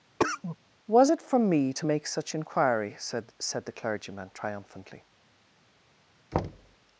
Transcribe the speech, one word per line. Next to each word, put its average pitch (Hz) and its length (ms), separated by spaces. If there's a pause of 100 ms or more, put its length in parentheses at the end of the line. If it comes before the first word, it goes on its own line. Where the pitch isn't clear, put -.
(880)
"Was 254 240
it 330 120
for - 160
me 156 360
to 151 160
make 151 200
such - 300
inquiry?" 127 640
said - 400
said - 280
the 113 60
clergyman, 98 600
triumphantly. 98 720 (2000)